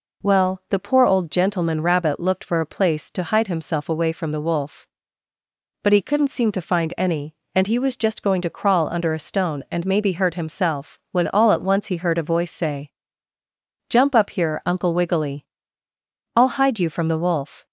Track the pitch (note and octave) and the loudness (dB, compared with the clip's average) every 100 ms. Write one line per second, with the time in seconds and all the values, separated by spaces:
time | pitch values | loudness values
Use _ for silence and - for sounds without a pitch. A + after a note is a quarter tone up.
0 | _ _ G3+ G3 F#3 F#3+ _ F#3+ - C4 | _ _ 2 2 2 -2 _ -4 2 4
1 | B3 F#3+ E3+ - F#3+ F#3+ E3 D#3+ E3 F3+ | 4 2 0 0 0 0 -2 0 0 0
2 | F#3 - F3+ F#3 - E3 D#3+ - F#3 D#3 | 0 -2 -2 -4 -2 -2 -2 0 0 0
3 | - - E3+ A3 A3 E3 - D3+ - D#3+ | -4 -6 0 -2 0 -4 -2 -4 -2 -2
4 | E3 E3 D#3 D3+ D#3 D#3+ C#3+ - _ _ | -2 -2 -4 -4 -2 -2 -4 -12 _ _
5 | _ _ _ _ _ _ _ _ G#3 G#3 | _ _ _ _ _ _ _ _ 2 2
6 | - D4 C#4+ - A3+ F#3+ - F3 E3 - | 2 0 0 0 -2 -2 -2 -2 -2 -2
7 | F#3 D#3 D3+ _ _ F#3+ F#3+ A#3+ C4+ - | -2 -2 -6 _ _ -2 0 0 -2 0
8 | A3 - G3+ F#3 F3 - G3+ F#3 D#3+ E3+ | -2 0 0 0 -2 -2 0 2 0 -2
9 | E3 D#3+ - G3+ F3+ C#3+ - F3 F3+ G3 | -2 -4 -4 -2 -2 -4 -6 -4 0 0
10 | G3+ E3+ F#3 F3 D#3+ - F3 D3 - - | 0 0 -2 -2 -8 -2 -2 -2 -8 -20
11 | _ F3+ E3+ G3+ A3+ E3+ F3+ G3 - F3 | _ -2 0 2 4 2 2 0 0 -4
12 | F3 E3 D#3 E3 E3+ - D#3 C#3+ D3 _ | 0 -2 0 -2 -2 -4 -4 -4 -12 _
13 | _ _ _ _ _ _ _ _ _ A#3 | _ _ _ _ _ _ _ _ _ 2
14 | C#4 E3+ D#3 - D#3+ D#3 F3+ F3+ F3+ E3+ | 4 2 2 -2 -2 -2 -2 0 0 0
15 | F3 E3 D3 C#3+ _ _ _ _ _ _ | 0 0 -2 -6 _ _ _ _ _ _
16 | _ _ _ - B3+ B3 C4+ A3 E3+ - | _ _ _ 0 0 2 0 2 -2 0
17 | D#3+ D#3+ F3 E3 C#3 - _ | 0 0 0 -2 -4 -14 _